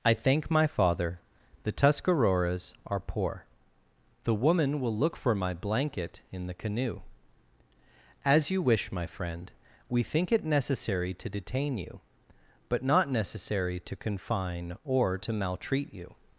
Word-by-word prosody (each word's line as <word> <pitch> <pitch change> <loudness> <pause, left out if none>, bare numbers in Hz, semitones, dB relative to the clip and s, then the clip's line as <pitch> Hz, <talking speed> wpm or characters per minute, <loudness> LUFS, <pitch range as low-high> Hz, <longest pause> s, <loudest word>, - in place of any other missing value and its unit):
"I 115 -1 +6
thank 135 +7 +2
my 155 -1 +5
father. 85 - +1 0.4
The 110 - -1
Tuscaroras 105 - +3
are - - -1
poor. - - -4 0.8
The 115 - +2
woman 145 +4 +3
will 115 -3 0
look 155 +10 +1
for 120 -5 +1
my 95 -2 -1
blanket 105 - -3
in 90 -1 -7
the 90 - -7
canoe." 110 +5 -3 1.2
"As 145 +1 +6
you 190 -1 +1
wish, 115 - +3
my 90 -2 -3
friend. 85 +1 -7 0.4
We 120 0 +3
think 160 +8 0
it 225 - +4
necessary 120 - +1
to 115 +6 -7
detain 130 +7 -3
you; 90 - -9 0.7
but 120 +1 -1
not 140 +1 +4
necessary 100 -5 -1
to 95 - -8
confine 90 -4 -4
or 130 -9 +2
to 115 - -4
maltreat 105 +8 -2
you. 90 -3 -13
110 Hz, 145 wpm, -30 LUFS, 90-140 Hz, 1.2 s, I